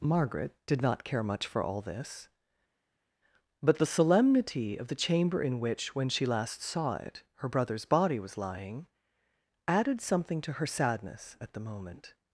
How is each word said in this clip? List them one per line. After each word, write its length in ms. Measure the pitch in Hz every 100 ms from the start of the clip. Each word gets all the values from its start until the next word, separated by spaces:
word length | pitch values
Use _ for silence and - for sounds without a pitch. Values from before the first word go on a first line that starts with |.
Margaret 520 | 147 170 131 76 110 _
did 160 | - 139
not 220 | 127 -
care 180 | - 127
much 240 | 107 101
for 160 | - 113
all 220 | 92 101
this; 440 | 101 95 - - - _ _ _ _ _ _ _ _ _ _ _ _ _
but 160 | 143 151
the 80 |
solemnity 920 | 156 - 160 190 262 262 - 147 107
of 140 | - 123
the 80 |
chamber 480 | 143 - 170 175 180
in 160 | 135 123
which, 380 | 117 110 - 135
when 120 | 131
she 160 | -
last 380 | 131 113 117 -
saw 320 | - 170 147
it, 300 | 95 - - _ _
her 100 | 127
brother's 360 | 131 123 110
body 360 | - 156 185 123
was 160 | 95 -
lying, 500 | 98 95 98 117 175 _ _ _ _ _ _ _ -
added 340 | 185 254 247
something 400 | - 180 165 160
to 100 | 151
her 140 | 139 156
sadness 680 | - 131 113 95 - - -
at 140 | 113
the 100 | 107
moment. 500 | 110 104 90 95 - _ _